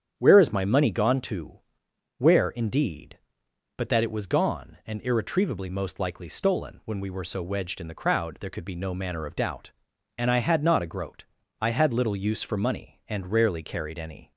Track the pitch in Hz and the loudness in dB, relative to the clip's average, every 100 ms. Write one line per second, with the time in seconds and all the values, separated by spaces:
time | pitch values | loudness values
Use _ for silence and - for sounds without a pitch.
0 | _ _ 127 202 151 101 95 127 135 90 | _ _ 8 10 8 2 2 4 4 4
1 | 107 131 - 95 71 - _ _ _ _ | 2 2 -2 -6 -6 -16 _ _ _ _
2 | _ _ 135 170 92 - 113 131 120 73 | _ _ 4 4 2 -2 -2 0 -2 -4
3 | 62 - _ _ _ _ _ - 117 117 | -14 -20 _ _ _ _ _ -8 0 2
4 | 113 107 101 147 185 80 64 - - 107 | 2 -2 0 0 0 -2 -10 -18 -8 -6
5 | 123 117 - - 196 98 92 95 95 - | 0 0 0 0 0 -2 -4 -2 -4 -2
6 | 92 - 85 - 196 156 73 - - 101 | -4 -4 -8 -2 0 0 -4 -12 -8 -6
7 | 98 92 87 95 87 98 90 - 82 80 | -4 -6 -6 -6 -4 -4 -4 -8 -10 -4
8 | 175 143 82 78 98 - 85 87 95 90 | -2 -2 -2 -8 -10 -8 -8 -6 -4 -4
9 | 92 85 76 - 110 71 - _ _ _ | -4 -4 -6 -4 -4 -6 -16 _ _ _
10 | _ - 123 123 117 160 156 147 85 98 | _ -4 0 0 0 0 2 2 0 -6
11 | 80 - - _ _ _ 113 120 151 120 | -8 -12 -20 _ _ _ -2 2 2 2
12 | 117 101 101 110 - 98 117 101 - _ | 0 0 -2 -2 -2 -2 -2 -4 -10 _
13 | _ 104 92 110 113 82 78 90 78 80 | _ -6 0 2 2 0 -6 -6 -6 -8
14 | 80 53 53 | -10 -12 -20